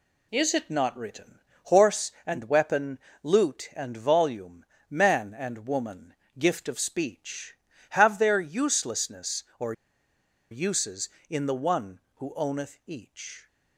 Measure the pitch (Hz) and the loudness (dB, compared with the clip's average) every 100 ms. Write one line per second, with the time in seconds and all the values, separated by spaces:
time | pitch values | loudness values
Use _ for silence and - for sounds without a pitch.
0 | _ _ _ 233 302 311 - 151 127 123 | _ _ _ -2 0 0 -2 0 0 -2
1 | 110 - - _ _ _ - 180 208 - | -12 -12 -20 _ _ _ 6 8 8 4
2 | - - - 165 113 147 151 143 139 131 | -8 -10 -8 -8 2 2 4 -2 -2 -10
3 | - - 143 202 170 - - - 131 113 | -16 -14 2 4 4 -2 -14 -10 -10 -4
4 | 117 165 160 110 90 87 _ _ _ 147 | 2 4 2 -2 -12 -20 _ _ _ 2
5 | 196 147 104 110 127 110 110 139 113 90 | 2 2 -2 -8 -8 -8 -4 -4 -4 -12
6 | 85 _ _ 135 160 170 - 127 - - | -20 _ _ 0 0 0 -8 -6 -6 -4
7 | 143 87 - - - _ _ _ _ 185 | -6 -8 -14 -14 -14 _ _ _ _ 4
8 | 214 196 214 202 156 185 285 - 123 107 | 4 6 2 2 -2 -4 0 0 -2 -6
9 | - 95 - - - _ 117 113 _ _ | -8 -8 -10 -10 -12 _ -6 -6 _ _
10 | _ _ _ _ _ 117 190 185 107 95 | _ _ _ _ _ -6 -2 -2 -4 -8
11 | - _ _ 151 143 131 151 170 98 92 | -12 _ _ -4 -2 0 0 0 -2 -16
12 | _ _ 139 151 147 139 139 - - 147 | _ _ -12 -4 -4 -4 -8 -14 -14 -14
13 | - - - - _ _ _ | -14 -18 -18 -18 _ _ _